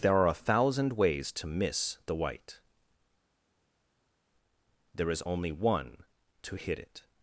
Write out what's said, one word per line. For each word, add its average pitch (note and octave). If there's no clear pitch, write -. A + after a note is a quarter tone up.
There G2
are F#2+
a E2
thousand C3
ways E2
to -
miss E2
the E2
white, D#2
there E2
is E2
only F2
one E2+
to -
hit F2+
it. -